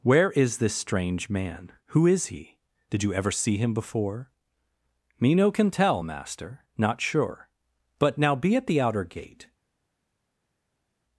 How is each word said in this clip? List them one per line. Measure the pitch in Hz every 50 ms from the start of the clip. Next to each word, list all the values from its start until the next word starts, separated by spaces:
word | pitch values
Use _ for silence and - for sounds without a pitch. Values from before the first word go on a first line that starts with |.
| -
Where | 123 131 160 185 196
is | - 143 135 120 117
this | - 117 104 -
strange | - - - 110 95 90 90 90 85 - -
man? | 101 95 95 90 80 85 90 - - _ _
Who | _ - 151 165
is | 175 185 185 -
he? | - - 73 78 - _ _ _ _ _ _ _ _
Did | - 101 101
you | 104
ever | 90 95 95 101
see | - - - 120 104 101
him | 117 120 110
before?" | 113 - - - 113 104 98 101 117 135 _ _ _ _ _ _ _ _ _ _ _ _ _ _ _ _ _ _ _
"Me | 120 127 165
no | 185 196 208
can | 196 - 214 196
tell, | - - 185 190 151 87
Master. | 82 80 76 71 71 - - - 85 87 127 - _ _ _
Not | - 110 107 117 -
sure. | - - - 156 120 92 85 - - _ _ _ _ _ _ _ _ _ _ _
But | 143 147 - 147
now | 147 147 143
be | 131 143 185 226
at | 262 262
the | - 170 139
outer | 127 117 107 104 92
gate. | 82 - 85 73 - - _ - _ _ _ _ _ _ _ _ _ _ _ _ _ _ _ _ _ _ _ _ _ _ _ _ _ _ _ _ _ _ _ _ _ _